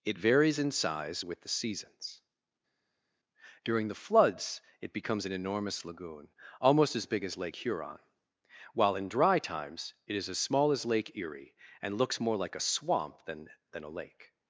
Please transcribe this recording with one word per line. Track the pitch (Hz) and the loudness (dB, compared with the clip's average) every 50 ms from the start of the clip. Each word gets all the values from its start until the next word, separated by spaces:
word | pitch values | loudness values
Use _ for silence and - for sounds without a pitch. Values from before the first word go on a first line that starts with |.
| _ | _
It | 107 101 | -4 -4
varies | 87 92 113 123 139 151 156 147 | 2 4 6 6 8 6 4 4
in | 143 147 143 | 2 0 0
size | 135 - - 85 78 76 73 76 90 - | 0 0 -2 0 0 -2 -4 -4 -6 -6
with | - 87 85 _ | -6 -6 -8 _
the | _ - | _ -6
seasons. | - - - 113 101 - - - _ _ - - - - _ _ _ _ _ _ _ _ _ _ _ _ _ _ _ _ _ _ _ _ _ _ _ _ - - - _ _ | -4 -4 -2 -4 -6 -6 -10 -14 _ _ -16 -14 -14 -16 _ _ _ _ _ _ _ _ _ _ _ _ _ _ _ _ _ _ _ _ _ _ _ _ -20 -20 -20 _ _
During | - 117 113 110 107 | -2 0 0 0 -2
the | 98 - | -6 -8
floods | - - 208 226 185 120 90 - - - - - _ - _ _ | -6 6 8 8 8 8 4 0 -8 -8 -10 -12 _ -20 _ _
it | - - | -12 -8
becomes | - 107 - - 113 104 95 | -8 -6 -4 -2 -2 -2 0
an | 95 | -2
enormous | 95 92 92 95 101 104 101 101 95 - - | -4 -2 -2 -2 -2 -2 -2 -4 -6 -8 -10
lagoon, | 85 85 85 90 82 78 73 73 _ _ _ - - - - | -12 -10 -10 -12 -12 -12 -14 -16 _ _ _ -20 -20 -10 2
almost | - 131 143 151 151 135 - | 4 4 6 6 4 4 2
as | 117 98 | -4 -2
big | - 113 104 92 | 0 -2 -2 -2
as | 92 - 92 | -4 -4 -4
Lake | 90 85 - | -6 -6 -6
Huron; | - - 120 104 82 76 71 76 - _ _ _ _ _ _ _ _ _ _ - - - - | -6 -4 -4 -4 -4 -4 -8 -12 -16 _ _ _ _ _ _ _ _ _ _ -20 -20 -20 -8
while | _ 113 107 101 95 | _ 4 4 4 4
in | 95 98 | 0 -4
dry | 95 - 123 156 190 190 165 | -2 2 4 4 6 4 2
times | - - 85 78 73 71 80 85 - - _ _ _ - | 0 -2 -6 -6 -6 -8 -10 -12 -12 -14 _ _ _ -4
it | 104 | -4
is | 101 87 90 | -4 -4 -4
as | 92 - | -4 -4
small | - - 139 139 147 147 | -2 0 2 2 4 4
as | 143 120 - | 2 0 0
Lake | 117 113 110 104 - - | 0 0 0 0 -2 -8
Erie | 107 90 78 73 69 69 - _ _ - - - - | -8 -6 -6 -8 -12 -14 -18 _ _ -20 -20 -14 -8
and | - 101 101 | -6 -6 0
looks | 107 127 123 - - | 0 0 0 0 -2
more | 117 113 110 | 0 0 2
like | 98 92 87 - | 0 -2 -4 -4
a | 92 - | -4 -2
swamp | - - - 143 160 170 107 78 76 73 - _ | -2 -2 -2 0 0 0 0 0 -4 -10 -12 _
than | - 80 76 78 - - _ _ _ | -10 -10 -10 -12 -16 -20 _ _ _
than | - 82 76 | -12 -10 -10
a | 76 | -8
lake. | 80 87 76 - _ _ - _ _ _ _ | -8 -8 -10 -10 _ _ -20 _ _ _ _